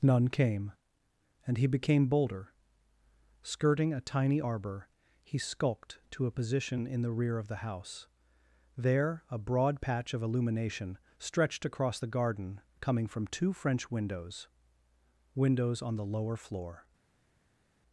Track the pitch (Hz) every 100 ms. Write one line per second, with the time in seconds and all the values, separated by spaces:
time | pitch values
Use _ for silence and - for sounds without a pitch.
0 | 135 123 123 - 127 101 101 - _ _
1 | _ _ _ _ - 117 135 135 - 147
2 | 135 147 131 98 95 _ _ _ _ _
3 | _ _ _ _ - - 151 147 160 139
4 | - 139 135 147 123 113 101 98 - _
5 | _ _ - 139 - - 143 107 - -
6 | _ - 127 - 113 135 - 123 120 127
7 | 120 113 120 113 107 104 110 92 - -
8 | - _ _ _ _ _ _ - 123 135
9 | 151 165 _ 113 104 123 135 143 135 120
10 | - 123 113 120 117 113 113 - 95 92
11 | _ _ - - 156 - - - 131 -
12 | 120 123 117 104 95 98 _ _ - 120
13 | 110 117 107 - 185 185 147 127 - 117
14 | 101 92 87 - - _ _ _ _ _
15 | _ _ _ 131 135 127 120 120 120 110
16 | 101 110 110 113 - 98 87 87 - _
17 | _ _ _ _ _ _ _ _ _